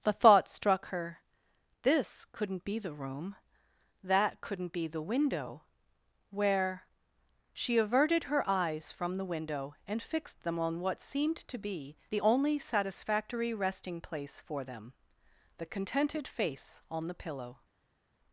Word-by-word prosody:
The 210 - +4
thought 205 -2 +10
struck 195 -2 +2
her: 170 -2 -5 0.6
This 270 +1 +3
couldn't 195 -5 -5
be 205 +3 -2
the 190 -6 -6
room, 145 +7 -7 0.7
that 190 +2 +3
couldn't 180 -4 -5
be 170 -2 -1
the 160 0 -5
window, 260 - -1 0.7
where 195 -2 +1 0.7
She 240 -2 +1
averted 280 +9 +5
her 290 -3 +1
eyes 170 -5 0
from 175 +1 -3
the 190 0 -3
window, 155 -5 -4
and 215 +3 -3
fixed 320 +5 -5
them 170 0 -2
on 165 +1 -1
what 185 0 -2
seemed 300 +4 -1
to 245 - -8
be 165 -9 -7
the 210 -1 0
only 275 +7 +4
satisfactory 215 +2 -1
resting 190 -4 -3
place 145 -5 -8
for 145 -3 -5
them, 125 -1 -12 0.6
the 165 - -6
contented 275 - -1
face 165 - -4
on 160 0 -4
the 180 - -5
pillow. 130 -8 -9
190 Hz, 140 wpm, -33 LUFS, 165-225 Hz, 0.7 s, thought